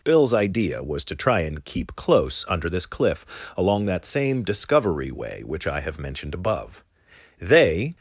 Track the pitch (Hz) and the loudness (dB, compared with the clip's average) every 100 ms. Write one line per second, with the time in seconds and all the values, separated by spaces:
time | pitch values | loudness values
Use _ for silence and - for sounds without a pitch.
0 | - 160 135 113 104 107 92 62 69 71 | 6 6 6 4 2 0 -2 -4 -6 -6
1 | - - - 110 78 76 - 87 - - | -6 -2 0 2 0 -6 -6 -6 -6 -6
2 | - 139 67 - - 90 85 87 - - | 4 4 4 -2 -2 -2 -2 -4 -6 0
3 | 120 76 - - - - 92 101 101 90 | 0 0 -10 -16 -10 0 2 2 0 -2
4 | - 143 135 131 98 104 - 147 110 73 | -2 0 0 -2 -2 -2 2 2 2 -2
5 | 67 55 58 50 55 78 - 73 71 73 | -4 -8 -8 -10 -8 -6 -4 -4 -6 -8
6 | 69 67 76 85 101 87 50 - _ _ | -8 -8 -8 -4 -2 -2 -6 -18 _ _
7 | _ - _ _ 87 160 113 80 139 - | _ -20 _ _ 4 6 6 2 -4 -6